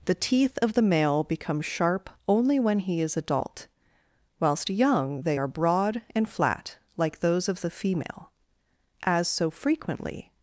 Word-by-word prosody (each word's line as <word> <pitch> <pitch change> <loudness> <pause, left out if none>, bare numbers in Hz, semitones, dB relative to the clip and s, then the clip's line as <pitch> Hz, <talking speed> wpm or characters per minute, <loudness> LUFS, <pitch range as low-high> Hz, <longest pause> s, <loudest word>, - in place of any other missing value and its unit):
The 185 - +2
teeth 260 +7 +2
of 230 -1 +1
the 240 - +4
male 155 -7 +3
become 160 -1 -4
sharp 175 +4 -1 0.2
only 245 +8 +4
when 215 -4 +2
he 180 -4 -2
is 160 -1 -1
adult: 145 -4 -3 0.7
whilst 155 -1 +1
young 195 - +2
they 150 -1 0
are 135 0 -2
broad 185 - +1
and 220 0 +1
flat - - -2 0.2
like 160 -2 -2
those 175 +2 +1
of 185 -2 -3
the 170 - -2
female. 180 -5 -5 0.7
As 175 -2 +2
so 170 -1 +1
frequently 290 - -4
175 Hz, 155 wpm, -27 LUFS, 160-215 Hz, 0.7 s, the